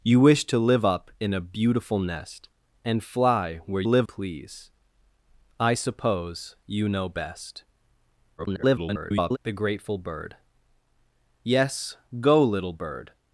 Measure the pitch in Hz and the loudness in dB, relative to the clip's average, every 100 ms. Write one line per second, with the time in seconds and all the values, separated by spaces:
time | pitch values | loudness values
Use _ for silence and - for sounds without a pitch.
0 | 117 123 139 147 - 120 117 127 104 90 | 4 8 8 6 2 0 4 4 4 0
1 | - _ 104 98 87 104 117 120 - 104 | -6 _ -4 -4 -6 0 2 2 0 -2
2 | 87 80 - - - _ _ _ 117 113 | -2 -6 -12 -20 -20 _ _ _ -4 -4
3 | - 123 123 117 87 80 - 95 101 123 | -4 0 2 2 -2 -8 -6 -2 2 2
4 | 117 - 98 78 65 - - _ _ _ | 2 -6 -8 -8 -14 -20 -20 _ _ _
5 | _ _ _ _ _ _ 117 120 - - | _ _ _ _ _ _ 0 0 -4 -2
6 | 120 95 85 82 - _ - 104 104 98 | -2 -2 -4 -12 -16 _ -8 -2 -2 -2
7 | 92 85 76 - - - _ _ _ _ | -4 -6 -10 -12 -18 -20 _ _ _ _
8 | _ _ _ - 101 95 131 131 85 101 | _ _ _ -10 -6 0 2 2 -2 -6
9 | - 101 87 127 - 101 104 101 - 101 | -2 -2 -2 -4 -6 -4 -4 -4 -6 -8
10 | 90 78 80 - _ _ _ _ _ _ | -6 -10 -12 -16 _ _ _ _ _ _
11 | _ _ _ _ 117 127 139 - - - | _ _ _ _ 0 2 0 -4 -12 -14
12 | _ 120 135 156 131 98 90 82 82 65 | _ 0 4 6 4 2 -4 -8 -10 -10
13 | - _ _ | -14 _ _